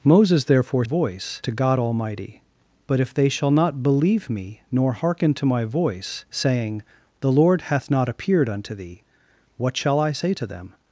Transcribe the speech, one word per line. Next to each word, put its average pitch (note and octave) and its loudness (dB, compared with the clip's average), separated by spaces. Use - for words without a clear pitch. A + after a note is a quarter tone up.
Moses E3+ 6
therefore B2+ 2
voice A#2 -4
to A#2+ -6
God C3 0
Almighty, A2 -4
But C3 0
if B2+ -4
they C#3 2
shall C#3 0
not D3 2
believe D3 2
me G#2 -8
nor B2+ 0
hearken E3 0
to - -4
my B2 2
voice, A2 -4
saying, A2+ -2
The C3+ 0
Lord E3 4
hath - -4
not C3 2
appeared D3+ 0
unto G#2 -8
thee, F#2 -14
what B2 -4
shall C#3+ 0
I D3+ 0
say F3 -4
to A#2+ -6
them? F#2 -14